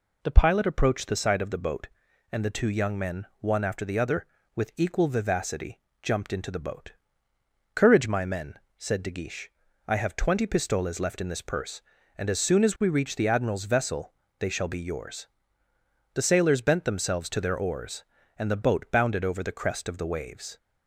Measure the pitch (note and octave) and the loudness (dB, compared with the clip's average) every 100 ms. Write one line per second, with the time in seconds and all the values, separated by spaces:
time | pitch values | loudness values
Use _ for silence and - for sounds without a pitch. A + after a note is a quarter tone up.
0 | _ _ D#3 - E3 G3 G3 - C3+ B2+ | _ _ 6 6 8 4 0 4 2 2
1 | - G#2+ A2 G2 F#2+ F#2 E2+ D2+ - _ | -4 -2 0 0 0 -4 -4 -4 -8 _
2 | _ _ _ A#2 G#2+ - A#2 G#2 G2+ G2+ | _ _ _ -4 -4 -2 -2 0 -2 -2
3 | F#2+ F2+ G2+ _ G#2 G#2+ G2+ F#2+ G2+ G2+ | -4 -6 -10 _ 0 0 0 -4 -2 0
4 | A#2+ D#3+ - _ _ - A2 - F3 - | 0 -2 -4 _ _ -4 -4 0 0 2
5 | D#3+ B2 G#2 F2+ - D#2 - - _ _ | 2 2 0 -2 -2 -8 -10 -14 _ _
6 | - G#2+ G2+ G2 F#2 F2+ D2 - - _ | -2 -2 -2 -6 -4 -6 -8 -10 -16 _
7 | _ _ _ _ _ _ _ - G#3+ G#3 | _ _ _ _ _ _ _ 4 8 8
8 | A#2 G2+ F#2 F#2 D2 - _ _ - G2+ | 6 -2 -2 -4 -8 -16 _ _ -4 -2
9 | F#2+ F2 D#2+ - - _ _ _ - G#2 | -2 -8 -10 -12 -16 _ _ _ -2 -2
10 | A2 - - G3 A3+ E3+ - G2 F2+ - | -2 0 2 2 2 0 2 0 0 -2
11 | F2+ - F#2 E2+ - D2 - - _ _ | -4 -4 -6 -6 -6 -6 -6 -14 _ _
12 | _ - G2+ F#2+ - F#3 A3 - G3+ D3 | _ -6 -2 -2 4 4 4 2 0 2
13 | C3+ - G#2+ A#2+ A#2+ G2+ G2+ B2 - D2 | -2 0 2 2 0 -4 0 0 0 -6
14 | - _ _ _ F#2+ - F2+ F2 F2 D2 | -8 _ _ _ -4 -2 -4 -4 -6 -8
15 | - - - _ _ _ _ _ _ _ | -8 -14 -16 _ _ _ _ _ _ _
16 | _ - - F3+ E3+ C3+ A#2+ F3 C3 G2 | _ -4 2 4 4 4 4 2 0 -2
17 | - F2 E2+ - F2+ F#2 F#2 C#2+ A#1+ - | -2 -2 -2 -4 -2 -2 -2 -4 -8 -14
18 | _ _ _ - G#2+ G2+ B2 F2+ - A#2 | _ _ _ -6 -2 0 2 0 2 2
19 | A#2+ G2 F#2 F#2 F2+ - - - - F2 | 2 0 -2 -2 -6 -2 -4 -2 -8 -4
20 | E2 E2 B1+ - - - _ _ | -4 -4 -6 -12 -16 -16 _ _